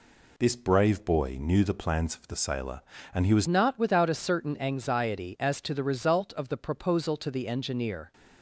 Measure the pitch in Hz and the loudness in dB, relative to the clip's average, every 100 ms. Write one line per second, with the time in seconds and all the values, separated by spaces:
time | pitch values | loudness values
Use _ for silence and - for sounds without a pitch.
0 | _ - - _ 120 120 - 95 104 98 | _ -20 -20 _ 0 2 4 6 6 2
1 | - 80 65 65 76 95 98 95 - 80 | 2 2 2 -4 2 4 4 0 0 0
2 | 82 - - - - 67 65 64 _ - | 0 -6 -10 -8 -4 -4 -6 -10 _ -20
3 | - 92 92 107 127 180 226 - 226 180 | -8 -2 4 4 4 2 2 0 0 2
4 | 165 156 - 175 147 143 139 135 123 120 | 2 0 -2 -2 -2 -4 -4 -4 -2 -2
5 | 117 95 90 - 135 143 - 143 135 131 | -2 -4 -8 -4 -4 -2 -4 -4 -2 0
6 | 160 170 202 - 135 139 - 143 185 170 | 2 2 0 -10 -8 -8 -6 -4 0 0
7 | 156 151 151 131 113 123 131 123 117 87 | 0 -4 -4 -6 -4 -4 -4 -4 -4 -6
8 | 76 _ - - | -12 _ -20 -20